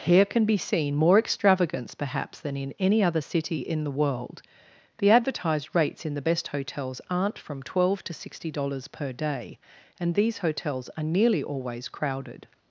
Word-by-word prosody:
Here 180 +3 +7
can 220 +2 +2
be 215 -1 +3
seen 155 -8 -1
more 170 +7 +7
extravagance 185 - +2
perhaps 140 -3 -5
than 140 -2 -5
in 135 0 -5
any 200 +3 +4
other 165 -3 +2
city 160 +1 -2
in 155 -2 -3
the 145 - -3
world. 135 -4 -2 0.6
The 200 +1 +5
advertised 175 - +3
rates 165 0 +1
in 150 -2 -3
the 145 - -5
best 165 +2 +1
hotels 130 -1 -5
aren't 185 +4 0
from 145 -3 -9
twelve 180 +8 +1
to 170 - -5
sixty 165 - -9
dollars 140 -3 -4
per 140 -3 -6
day 135 -2 -5 0.4
and 170 -1 -1
these 220 +2 +2
hotels 150 -7 -2
are 155 - -3
nearly 195 +9 +3
always 125 -3 -5
crowded. 135 -2 -5
155 Hz, 175 wpm, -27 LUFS, 140-185 Hz, 0.6 s, Here